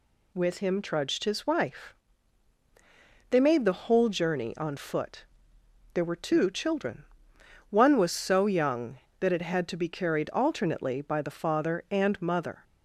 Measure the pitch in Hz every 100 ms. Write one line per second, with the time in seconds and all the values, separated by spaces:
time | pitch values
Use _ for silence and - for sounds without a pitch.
0 | _ _ _ 185 175 175 196 190 - 156
1 | 139 - 214 214 - 320 151 - - _
2 | _ _ _ _ _ _ _ _ _ _
3 | _ _ _ 254 277 320 208 180 - 233
4 | 233 190 165 147 113 - 156 143 - 156
5 | - - - _ _ - _ _ - -
6 | 170 170 - 330 196 - 320 320 120 -
7 | - - - _ - - _ 202 269 277
8 | 175 - - 190 208 180 147 120 117 131
9 | _ _ 185 175 170 185 175 170 170 -
10 | 175 156 151 - 285 - 175 - 131 127
11 | 143 151 143 - 165 156 156 170 - 202
12 | 196 196 170 175 147 - _ _